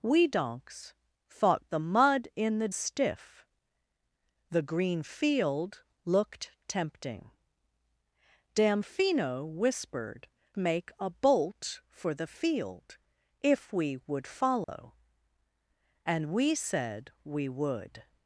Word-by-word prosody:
We 320 +9 +7
donks 130 - -5 0.3
thought - - +4
the 160 - -1
mud 245 - +5
in 220 0 +1
the 220 0 0
stiff; 275 +7 -2 1.1
the 170 -1 +3
green 170 +3 -1
field 180 - 0 0.2
looked 195 +4 +1 0.2
tempting. 150 - -5 1.2
Damfino 215 - +2
whispered 200 +12 -3 0.3
make 175 -2 0
a 190 -1 -3
bolt 275 - +2
for 165 -5 -4
the 165 +2 -5
field, 330 - -3 0.5
if 280 -3 +3
we 150 -9 -1
would 140 -2 -4
follow; 255 - -2 1.1
and 160 -1 -1
we 280 +8 +3
said 115 - -3
we 145 -2 -4
would. 130 -6 -5
180 Hz, 100 wpm, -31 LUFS, -, 1.2 s, We